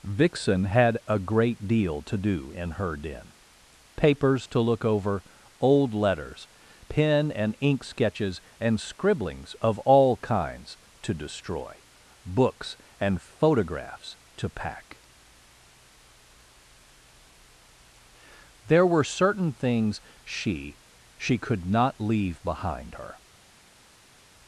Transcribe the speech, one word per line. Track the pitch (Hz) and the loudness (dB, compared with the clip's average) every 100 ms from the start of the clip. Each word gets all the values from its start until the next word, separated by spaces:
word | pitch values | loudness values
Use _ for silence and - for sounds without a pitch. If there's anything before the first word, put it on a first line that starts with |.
Vixen | 98 101 170 - - 92 | -6 2 2 2 0 2
had | 95 113 120 117 - | 2 4 4 2 -2
a | 107 | -2
great | 92 110 117 113 101 | 2 2 2 -2 0
deal | 113 92 73 | 0 0 -4
to | - 104 | -4 -2
do | 101 90 67 | 0 0 -4
in | - 87 | -8 -8
her | 76 95 | -4 -4
den; | 76 78 64 - - - - - - - | -4 -10 -12 -16 -20 -20 -20 -20 -20 -18
papers | - 156 139 135 135 - | 2 2 4 2 2 0
to | 127 | 0
look | 117 113 | 2 2
over, | 113 104 98 98 - - - - | 0 0 0 -4 -8 -20 -20 -2
old | 127 143 135 | 4 4 2
letters, | 107 104 85 67 - - - - - - | 2 0 0 -6 -14 -20 -20 -20 -20 -6
pen | - 151 147 151 | 0 2 2 0
and | 104 107 - | -2 -4 0
ink | 139 135 | 0 0
sketches, | - - 110 - 101 90 - - | -4 0 0 0 -6 -6 -16 -4
and | 113 110 | -2 -2
scribblings | - - 190 185 87 67 71 - | -4 -2 0 0 -4 -8 -14 -2
of | 113 101 | -2 0
all | - 135 135 113 | 4 6 6 2
kinds | - 107 71 64 - - - - | -2 -2 -2 -8 -18 -20 -20 -12
to | - | -6
destroy, | 82 73 - - 80 62 - - - - - | -6 -6 -12 -8 -8 -8 -16 -20 -20 -20 -18
books | 92 95 123 - - - - - | -6 0 0 0 -16 -16 -20 -4
and | 101 90 | -2 -2
photographs | - - 156 135 87 73 60 - - - - - | -6 0 2 2 0 -6 -10 -14 -18 -20 -20 -10
to | 107 | -10
pack. | - 80 - - - - - - - - - - - - - - - - - - - - - - - - - - - - - - - - - - - - - - - 107 | -8 -10 -10 -18 -20 -20 -20 -20 -20 -20 -20 -20 -20 -20 -20 -20 -20 -20 -20 -20 -20 -20 -20 -20 -20 -20 -20 -20 -20 -20 -20 -20 -20 -20 -20 -20 -20 -20 -20 -20 -20 4
There | 160 185 | 6 6
were | 165 | 4
certain | 131 - 185 196 170 | 2 2 2 2 -2
things | 117 127 120 110 101 - - | 0 0 2 0 -2 -12 -20
she | - - 113 78 71 - - - - - | -12 -6 -4 -4 -8 -16 -20 -20 -20 -10
she | - 123 | -2 -2
could | - 107 | -2 -4
not | 87 113 123 - | 0 2 2 0
leave | 107 113 95 82 | -2 0 0 -4
behind | 87 78 95 65 - | -6 -4 -6 -6 -12
her. | - 52 - - - - - - - - - - - - - | -14 -16 -18 -20 -20 -20 -20 -20 -20 -20 -20 -20 -20 -20 -20